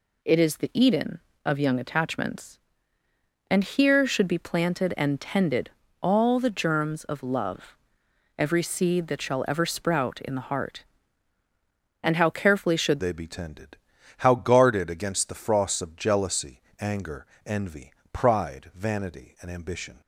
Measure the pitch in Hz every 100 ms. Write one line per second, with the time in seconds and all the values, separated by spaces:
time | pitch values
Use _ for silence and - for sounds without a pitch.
0 | _ _ - 165 160 - 139 - 262 156
1 | - 165 _ _ 160 143 143 127 123 160
2 | 165 - - - - - _ _ _ _
3 | _ _ _ _ _ 190 190 - 277 277
4 | 262 - 180 170 - 170 175 180 185 -
5 | 143 139 - 196 175 123 - _ _ _
6 | 170 208 240 247 247 190 170 156 151 156
7 | - 143 127 131 98 95 - _ _ _
8 | _ _ _ - 147 170 165 - 175 180
9 | 165 143 - 135 - 151 170 - - 165
10 | 123 - - 131 - 139 101 - _ _
11 | _ _ _ _ _ _ _ _ _ _
12 | 160 165 165 - 202 202 180 165 - 143
13 | 87 82 82 - 82 73 - - _ _
14 | - - 131 123 - 123 127 101 85 85
15 | 98 92 - 95 - 107 98 - 85 82
16 | 107 101 92 - 73 - _ _ 104 101
17 | 85 71 - _ - 104 95 76 - _
18 | _ - 123 107 80 65 - 90 110 104
19 | 95 69 - _ 87 90 85 85 - -